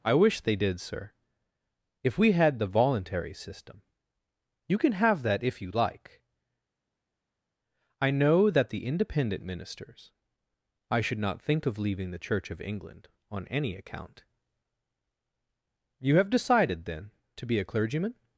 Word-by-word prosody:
"I - - +3
wish 215 +1 +5
they 110 - 0
did, 95 -3 -2
sir. - - -10 0.9
If 130 - -1
we 220 +3 +7
had 160 -7 +4
the 105 -4 -3
voluntary 110 -4 0
system" - - -16 0.8
"You 190 +6 +1
can 285 0 +3
have 215 -3 +3
that 110 -1 0
if 125 -2 -3
you 95 - -9
like. - - -3 1.8
I 135 0 +3
know 155 +9 +5
that 140 -7 +2
the 110 +1 -7
Independent 140 - -2
ministers" 95 +1 -12 0.8
"I 115 - +2
should 110 +1 -2
not 100 -3 -3
think 155 0 -1
of 110 -6 -2
leaving 100 -3 -4
the 85 - -11
Church - - -3
of - - -10
England 100 -2 -10 0.2
on - - -8
any - - -3
account." - - -15 1.8
"You 140 +4 +3
have 195 +6 +4
decided, 210 - +3
then, 85 +6 -10 0.2
to 125 - -11
be 115 -4 +1
a - - -4
clergyman?" 155 - -3
125 Hz, 145 wpm, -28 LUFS, 100-170 Hz, 1.8 s, we